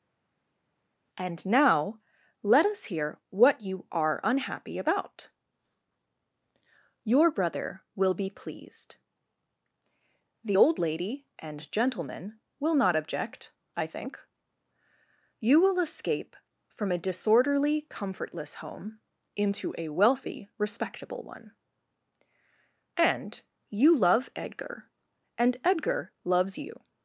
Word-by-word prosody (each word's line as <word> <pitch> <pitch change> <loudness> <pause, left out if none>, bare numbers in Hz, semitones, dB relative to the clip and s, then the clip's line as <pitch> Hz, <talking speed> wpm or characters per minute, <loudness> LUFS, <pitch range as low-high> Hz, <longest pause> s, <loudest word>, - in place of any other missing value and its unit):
And 180 -2 -5
now, 215 - +4 0.4
let 245 - +6
us 415 0 +1
hear 155 -6 -3
what 245 +8 +5
you 190 -2 -7
are 155 -2 0
unhappy 265 +1 -2
about. - - -2 1.8
Your 280 +9 +5
brother 190 - -3
will 190 -1 +2
be 195 +1 -4
pleased; - - -12 1.5
the 200 -3 +1
old 315 +11 +6
lady 175 - -3
and 150 -1 -10
gentleman 215 - -3 0.2
will 315 +3 +1
not 185 - +4
object, 155 0 -4 0.2
I - - -2
think; - - -9 1.2
you 270 +9 +5
will 380 -1 +3
escape 335 -4 0 0.3
from 205 -3 -4
a 175 -1 -2
disorderly, 280 - +3
comfortless 195 -3 -6
home 220 +1 -10 0.4
into 200 -1 -1
a 165 -1 -5
wealthy, 205 - +1
respectable 220 - -3
one; - - -15 1.4
and 335 -1 +1 0.3
you 285 +11 +5
love 225 +3 +3
Edgar, - - -9 0.5
and 245 +1 +2
Edgar 385 +8 0
loves 180 +1 +1
you. - - -10
210 Hz, 100 wpm, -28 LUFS, 185-280 Hz, 1.8 s, let